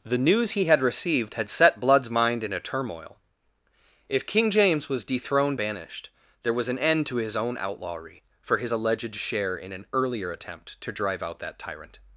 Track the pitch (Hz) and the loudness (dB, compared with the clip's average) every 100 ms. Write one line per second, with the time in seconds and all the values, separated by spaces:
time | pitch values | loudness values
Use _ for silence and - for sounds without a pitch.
0 | 110 123 135 220 233 208 165 151 127 - | 0 2 4 4 2 0 4 4 4 0
1 | - 139 107 - 107 - 165 - 127 139 | 0 0 0 -4 -4 6 4 6 4 4
2 | 123 117 117 120 107 92 - 135 123 80 | 4 2 2 0 -4 -6 -4 -4 -4 -8
3 | 82 - _ _ _ _ _ _ _ _ | -12 -20 _ _ _ _ _ _ _ _
4 | _ 135 - 214 220 202 196 156 - 131 | _ -2 2 2 4 4 4 2 0 -4
5 | - 123 - 139 143 131 107 101 82 - | -2 -4 0 2 2 0 -4 -6 -10 -16
6 | - _ _ _ 120 117 120 127 156 160 | -16 _ _ _ 0 0 0 0 2 2
7 | 147 120 110 107 120 123 98 - 90 85 | 0 -2 -2 -2 -2 -2 -4 -4 -6 -8
8 | 82 87 _ _ - 107 117 113 110 110 | -12 -20 _ _ 0 0 2 0 2 0
9 | 117 107 - 107 98 90 92 95 98 131 | -2 -6 -4 -2 -2 -4 -8 -12 -4 -2
10 | 131 120 90 85 - 85 - - - 107 | -2 -2 -6 -8 -10 -14 -16 -10 -10 -2
11 | 98 92 85 85 80 - - 78 76 - | -2 -2 -6 -8 -12 -10 -12 -12 -16 -20
12 | - | -20